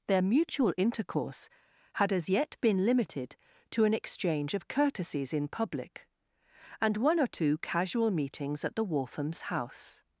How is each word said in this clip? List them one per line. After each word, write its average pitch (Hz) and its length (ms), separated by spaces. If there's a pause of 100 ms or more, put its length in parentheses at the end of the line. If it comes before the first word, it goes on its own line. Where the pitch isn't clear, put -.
Their 190 140
mutual 233 560
intercourse 180 720 (440)
had 202 200
as 180 160
yet 214 320
been 196 240
limited 208 500 (360)
to 220 140
an 214 80
exchange 156 600
of 196 140
courtesies 185 680
in 147 140
public, - 640 (720)
and 220 180
one 294 220
or 285 80
two 151 320
casual 208 520
meetings 147 540
at - 100
the 220 100
Walthams' 151 560
house. - 600 (160)